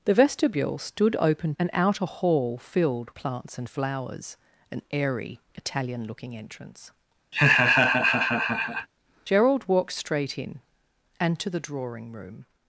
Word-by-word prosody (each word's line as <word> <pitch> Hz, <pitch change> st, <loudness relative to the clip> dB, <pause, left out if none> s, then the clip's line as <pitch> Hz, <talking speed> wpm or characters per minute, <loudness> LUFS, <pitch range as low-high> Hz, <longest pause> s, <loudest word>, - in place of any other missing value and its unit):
The 205 Hz, -, +3 dB
vestibule 285 Hz, +4 st, +2 dB
stood 220 Hz, +1 st, 0 dB
open 155 Hz, 0 st, 0 dB
an 175 Hz, 0 st, 0 dB
outer 195 Hz, +2 st, +1 dB
hall 145 Hz, -10 st, -1 dB
filled 125 Hz, -6 st, -2 dB
plants 125 Hz, -2 st, -9 dB
and 120 Hz, -1 st, -9 dB
flowers, 135 Hz, -2 st, -7 dB, 0.3 s
an -, -, -9 dB
airy 140 Hz, -6 st, -4 dB
Italian 125 Hz, -3 st, -6 dB
looking 115 Hz, +2 st, -12 dB
entrance. 110 Hz, -, -17 dB, 2.3 s
Gerald 230 Hz, +4 st, +3 dB
walked 185 Hz, -1 st, +1 dB
straight 145 Hz, -4 st, -4 dB
in, -, -, -10 dB, 0.6 s
and 170 Hz, -2 st, 0 dB
to 205 Hz, -, -4 dB
the 175 Hz, -2 st, -4 dB
drawing 120 Hz, -6 st, -9 dB
room. 100 Hz, -4 st, -16 dB
145 Hz, 120 wpm, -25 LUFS, 125-185 Hz, 2.3 s, The